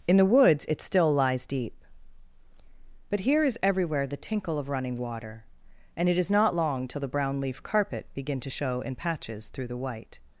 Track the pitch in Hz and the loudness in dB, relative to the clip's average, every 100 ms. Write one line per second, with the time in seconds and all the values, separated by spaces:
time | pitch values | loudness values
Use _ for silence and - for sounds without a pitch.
0 | - 190 190 254 233 151 - 147 - 190 | 6 6 6 8 6 4 0 -2 0 2
1 | 160 143 131 127 - 135 117 - - - | 4 4 2 0 -2 -4 -4 -8 -20 -20
2 | - - - - - - - - - - | -20 -20 -20 -20 -20 -20 -20 -20 -20 -20
3 | - 208 196 302 294 - 196 190 170 147 | -6 -2 2 2 2 2 0 2 2 0
4 | 135 139 - 214 175 151 139 135 127 123 | 0 -4 -2 -2 0 -2 0 -2 0 -2
5 | 120 117 113 113 - - - - - - | -4 -6 -8 -12 -16 -20 -20 -20 -14 0
6 | 180 175 180 208 214 170 160 131 127 143 | 2 2 2 4 4 2 0 -2 -4 -4
7 | 135 143 135 139 135 127 - 214 202 117 | -2 -2 -2 -2 -4 -6 -2 -2 0 -6
8 | - - 135 135 131 - 139 123 127 131 | -8 -8 -4 -4 -4 -4 -2 -2 -4 -6
9 | 175 160 - 110 - - 120 123 131 113 | -6 -6 -8 -8 -8 -8 -6 -6 -6 -8
10 | - - - _ | -12 -20 -20 _